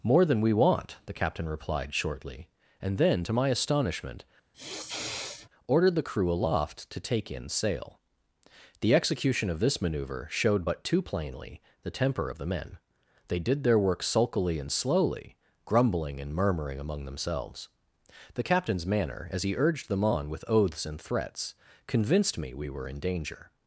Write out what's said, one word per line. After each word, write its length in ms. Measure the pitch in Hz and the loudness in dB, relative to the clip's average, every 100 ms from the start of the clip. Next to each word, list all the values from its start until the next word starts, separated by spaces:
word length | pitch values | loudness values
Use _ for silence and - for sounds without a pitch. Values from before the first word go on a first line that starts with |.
"More 220 | 107 147 | 6 4
than 160 | 175 113 | 6 4
we 100 | 110 | 4
want," 460 | 107 156 - - - | 6 4 4 -4 -16
the 80 | - | -12
captain 340 | - 82 - 80 | -2 -2 -2 -4
replied, 460 | 78 - 76 67 | -4 -2 -2 -2
shortly; 560 | - 80 69 69 65 - _ _ _ | -4 -4 -4 -8 -12 -16 _ _ _
and 160 | 98 98 | -4 2
then, 260 | 175 101 | 4 4
to 100 | 87 | 2
my 160 | 113 135 | 2 2
astonishment, 760 | 120 - 147 117 - 67 60 - _ _ - - - - - - - - - - _ - | 0 2 2 2 -2 -8 -12 -18 _ _ -18 -12 -12 -10 -8 -6 -6 -8 -12 -18 _ 2
ordered 280 | 147 185 | 4 6
the 80 | 165 | 4
crew 280 | - - 90 | -2 2 2
aloft 560 | 87 82 82 76 - - | 4 2 2 0 -6 -12
to 120 | - | -10
take 300 | - 117 - | -2 -2 -2
in 200 | 65 67 | -10 -6
sail. 500 | - 107 76 - _ _ _ _ _ _ - - _ | -2 0 -2 -6 _ _ _ _ _ _ -20 -20 _
The 140 | 104 | 4
execution 560 | 147 - 139 139 120 98 | 4 4 0 0 0 -2
of 100 | 80 | 2
this 220 | 117 - | 0 2
maneuver 440 | 90 76 67 65 67 | 0 -2 -4 -6 -6
showed 340 | - 110 104 | 0 2 2
but 220 | 85 - | 0 -4
too 180 | - 180 | 0 -2
plainly 580 | 185 87 71 65 - - _ _ | 0 -4 -4 -8 -12 -16 _ _
the 80 | - | -10
temper 400 | - 131 127 67 | 0 0 0 -4
of 100 | 76 | -4
the 80 | 80 | -4
men; 320 | 87 - - _ _ _ _ - | -4 -4 -16 _ _ _ _ -4
they 100 | 90 | -2
did 240 | 85 143 | 0 2
their 160 | 127 113 | 4 4
work 240 | 98 87 | 4 0
sulkily 560 | - - - 107 90 80 | 0 2 2 2 0 -2
and 100 | 69 | -2
slowly, 680 | - 123 175 139 58 - _ _ _ | -4 0 2 2 -2 -10 _ _ _
grumbling 560 | - 110 123 87 76 69 | 2 4 4 2 -2 -6
and 160 | 69 80 | -4 0
murmuring 420 | 98 87 73 67 | 2 2 -2 -6
among 280 | 73 73 67 | -6 -6 -8
themselves. 640 | 69 - 76 57 - - _ _ _ _ - - | -8 -4 -4 -6 -12 -18 _ _ _ _ -20 -10
The 100 | - | -6
captain's 420 | - 180 175 95 85 | 2 2 2 -2 2
manner, 440 | 104 78 - 85 | 0 0 -4 -6
as 120 | 90 | -2
he 120 | 95 95 | -2 2
urged 320 | 156 156 - | 2 0 -2
them 160 | 98 | 2
on 240 | 107 76 73 | 2 0 -2
with 160 | 76 - | -6 2
oaths 400 | 110 98 - 78 | 4 4 0 -8
and 140 | 78 | -8
threats, 560 | - 120 57 - - - _ - - | -4 -4 -4 -8 -12 -12 _ -20 -2
convinced 520 | 120 107 190 202 - | 0 4 2 2 -2
me 160 | 69 | -6
we 140 | 65 73 | -6 -6
were 220 | 67 65 | -6 -8
in 100 | 71 | -4
danger. 500 | 92 90 76 - - _ | -2 -2 -4 -10 -18 _